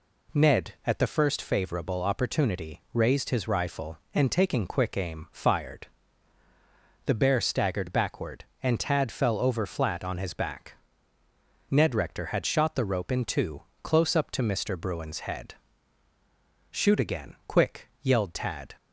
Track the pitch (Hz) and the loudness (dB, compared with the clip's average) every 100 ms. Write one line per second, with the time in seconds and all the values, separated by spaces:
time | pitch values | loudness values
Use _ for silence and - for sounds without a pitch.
0 | _ _ - 143 151 110 82 - - 110 | _ _ -4 4 4 4 0 -6 -4 0
1 | 139 - 147 - - 113 92 87 82 92 | 0 2 0 0 -2 -2 0 -4 -4 -2
2 | 92 - 123 - 131 87 80 76 _ 120 | 0 0 0 2 0 0 -6 -12 _ 2
3 | 113 139 - 120 98 95 90 - 78 80 | 2 2 0 -2 0 0 0 -4 -10 -10
4 | _ - 135 - 190 123 92 - 120 - | _ 0 2 2 2 0 0 0 0 0
5 | 87 80 - - - 90 67 - - _ | -4 -6 -12 0 0 2 -4 -14 -18 _
6 | _ _ _ _ _ _ _ _ _ _ | _ _ _ _ _ _ _ _ _ _
7 | - 113 135 127 - - 101 101 87 117 | -2 2 2 2 0 0 0 0 -2 -2
8 | 101 - 82 - - _ 131 117 - 143 | -2 -4 -10 -10 -18 _ -2 -2 0 0
9 | 131 - 127 107 127 113 101 - 123 87 | 0 0 0 2 0 0 -4 -2 -2 -2
10 | 92 92 95 - 82 67 - - _ _ | -4 -4 -4 -4 -6 -6 -16 -20 _ _
11 | _ _ _ _ _ _ _ 135 156 120 | _ _ _ _ _ _ _ 2 4 2
12 | 85 - 82 98 - - 156 - 104 92 | -2 -4 -4 -4 -2 0 0 0 0 -2
13 | - 127 117 - 92 71 - _ - 160 | 0 -2 0 -2 -2 -6 -14 _ 2 2
14 | 165 170 - - 117 98 - 90 92 85 | 4 0 0 -2 0 0 -2 -4 -2 -4
15 | 78 - - 73 62 - _ _ _ _ | -6 -8 -6 -8 -10 -18 _ _ _ _
16 | _ _ _ _ _ _ _ - 202 196 | _ _ _ _ _ _ _ 0 4 4
17 | 107 82 69 - - 175 131 - - _ | 0 -4 -8 -16 0 2 2 -2 -20 _
18 | 131 123 95 - 104 76 67 - _ | 2 2 2 -4 -6 -6 -12 -18 _